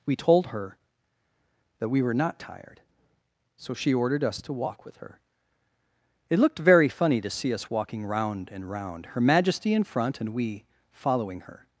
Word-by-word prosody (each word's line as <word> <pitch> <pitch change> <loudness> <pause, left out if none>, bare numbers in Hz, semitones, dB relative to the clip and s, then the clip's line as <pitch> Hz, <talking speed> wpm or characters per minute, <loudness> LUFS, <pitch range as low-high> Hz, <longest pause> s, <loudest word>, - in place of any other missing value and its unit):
We 140 - 0
told 170 +6 +5
her 100 -3 -9 1.0
that 110 - -4
we 135 +2 +2
were 125 -2 0
not 155 +7 -1
tired, - - -17 0.8
so - - -9
she 140 - 0
ordered 130 +4 0
us - - -2
to 145 - -8
walk 125 - -7
with - - -18
her. - - -18 1.1
It 165 - +2
looked 300 - +4
very 170 -3 +8
funny 150 -9 +1
to 100 - -6
see 130 +4 -3
us 110 - -7
walking 110 -1 -5
round 105 -2 -4
and 95 -2 -12
round, 95 -4 -9
Her 125 - -5
Majesty 180 - +3
in 215 0 +3
front, 125 - -3
and 110 -1 -5
we 110 -2 -5 0.3
following 115 -10 -3
her. - - -20
120 Hz, 180 wpm, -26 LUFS, 105-150 Hz, 1.1 s, very